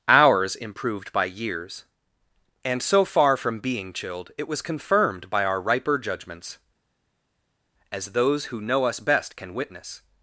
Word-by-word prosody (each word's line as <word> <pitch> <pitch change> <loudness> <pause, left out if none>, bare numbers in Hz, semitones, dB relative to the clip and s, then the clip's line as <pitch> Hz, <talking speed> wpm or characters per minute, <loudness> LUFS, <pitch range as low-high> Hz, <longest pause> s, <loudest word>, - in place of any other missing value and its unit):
Ours 95 0 +8
improved 105 -2 -7
by - - +2
years; 90 -2 -7 0.8
and 125 -1 -1
so 195 +7 +5
far 145 -7 +4
from 115 -3 -4
being 105 -6 -4
chilled, 90 0 -8
it 150 - -5
was 150 -2 -3
confirmed 155 - 0
by 100 0 +1
our 95 0 0
riper 130 +8 +1
judgments, 85 -9 -8 1.3
as 100 0 -6
those 140 +6 +1
who 115 -4 -8
know 130 +4 +1
us - - 0
best - - +1
can - - -13
witness. - - -9
115 Hz, 145 wpm, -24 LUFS, 95-135 Hz, 1.3 s, Ours